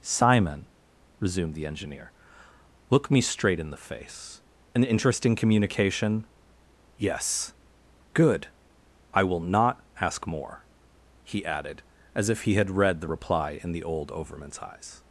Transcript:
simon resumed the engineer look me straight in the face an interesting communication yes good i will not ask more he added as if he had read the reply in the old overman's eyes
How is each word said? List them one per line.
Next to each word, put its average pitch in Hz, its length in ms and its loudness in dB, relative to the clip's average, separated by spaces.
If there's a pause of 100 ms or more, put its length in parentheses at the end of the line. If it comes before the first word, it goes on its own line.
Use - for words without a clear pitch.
simon 101 640 2 (520)
resumed 87 340 0
the 76 120 -8
engineer 73 460 -10 (800)
look 143 220 4
me 135 100 6
straight 92 380 0
in 78 100 -6
the 69 80 -12
face - 640 -16 (320)
an 120 100 4
interesting 117 520 2
communication 107 920 2 (720)
yes - 580 -4 (600)
good 139 340 2 (680)
i 98 100 6
will 90 180 2
not 107 440 2 (140)
ask - 260 -2
more 78 420 -10 (560)
he 101 220 -6
added 73 380 -6 (320)
as 104 140 0
if 110 140 0
he 104 120 2
had 98 160 2
read 95 300 2
the 82 60 -8
reply 78 580 -2
in 87 80 -6
the 85 120 -6
old 78 280 -6
overman's 76 480 -12
eyes - 520 -18